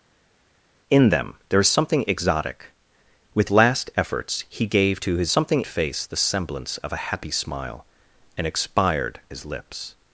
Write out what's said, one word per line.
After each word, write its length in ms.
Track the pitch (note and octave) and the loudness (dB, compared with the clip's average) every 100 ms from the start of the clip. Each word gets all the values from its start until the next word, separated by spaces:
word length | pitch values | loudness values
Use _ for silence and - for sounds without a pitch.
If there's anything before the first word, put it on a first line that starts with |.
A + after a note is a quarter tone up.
| _ _ _ _ _ _ _ _ _ | _ _ _ _ _ _ _ _ _
In 200 | C#3 B2 | 6 8
them 260 | D2+ A1+ - _ | 4 -2 -14 _
there 100 | G2 | 4
is 80 | G2 | 4
something 360 | - D#3 D3+ G2+ | 2 2 0 0
exotic." 640 | F#2 F2+ D#2 - - - _ _ _ _ _ _ | -2 0 0 -4 -10 -20 _ _ _ _ _ _
With 160 | G#2+ G#2 | -2 4
last 400 | G2+ A#2 C3 - - | 6 6 4 -2 -2
efforts 460 | F2 B1+ - - - | -2 -6 -6 -10 -10
he 180 | - G#2+ | -6 0
gave 340 | G#2 G2 F#2+ | 2 2 0
to 160 | - F2 | -2 -2
his 160 | F2 | 0
something 360 | D#3 D#3 D3 - | 0 2 -2 -2
face 400 | - D2+ - - | -4 -4 -4 -8
the 100 | - | -4
semblance 600 | - G2+ D#2 C#2 B1 - | -2 -2 -4 -6 -8 -10
of 140 | D2 | -8
a 180 | - - | -8 -6
happy 200 | - D#2+ | -8 -6
smile, 560 | - - C#2+ B1+ A1 - _ _ _ _ - | -6 -6 -8 -8 -12 -18 _ _ _ _ -6
and 100 | E2 | -4
expired 760 | - - - F#2 D#2 A#1 - _ | -4 -2 0 2 0 -4 -8 _
his 180 | C#2 | -14
lips. 500 | D2+ C2 - - - - _ | -10 -10 -12 -16 -16 -20 _